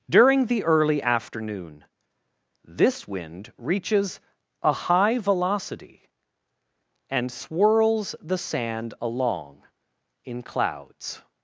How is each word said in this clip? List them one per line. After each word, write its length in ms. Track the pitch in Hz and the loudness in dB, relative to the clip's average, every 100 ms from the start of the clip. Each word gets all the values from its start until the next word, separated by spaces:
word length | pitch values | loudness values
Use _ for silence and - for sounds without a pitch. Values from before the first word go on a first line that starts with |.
| - | 4
During 380 | 175 254 269 226 | 6 6 4 2
the 160 | 240 | 0
early 380 | 160 160 151 151 | 4 4 4 2
afternoon 840 | 120 120 - 113 110 101 85 76 _ _ _ _ _ _ _ _ | 2 0 0 -6 -4 -4 -8 -14 _ _ _ _ _ _ _ _
this 420 | - 85 233 - - | -16 2 2 2 -8
wind 460 | 95 80 87 - - | -8 -6 -12 -14 -10
reaches 640 | 123 196 - 202 202 - _ _ _ _ | -4 -4 0 0 0 -8 _ _ _ _
a 120 | 156 | 0
high 440 | 139 - 180 208 240 | 0 2 4 4 2
velocity 920 | 196 185 180 202 - 107 - - _ _ _ _ _ _ _ _ _ _ _ | 0 0 2 -2 -4 -10 -12 -20 _ _ _ _ _ _ _ _ _ _ _
and 220 | 135 123 | -4 -4
swirls 840 | - - 160 208 220 220 220 196 - | -8 -8 2 4 4 2 0 -4 -10
the 160 | 156 180 | -6 -6
sand 580 | - 143 117 113 113 - | -2 -4 -2 -4 -6 -6
along 680 | 117 120 127 87 71 71 _ _ _ _ _ _ | -4 0 0 0 -6 -18 _ _ _ _ _ _
in 180 | - 120 | -10 -10
clouds. 800 | 120 131 101 73 71 _ - - _ _ | -6 -2 -2 -4 -16 _ -14 -14 _ _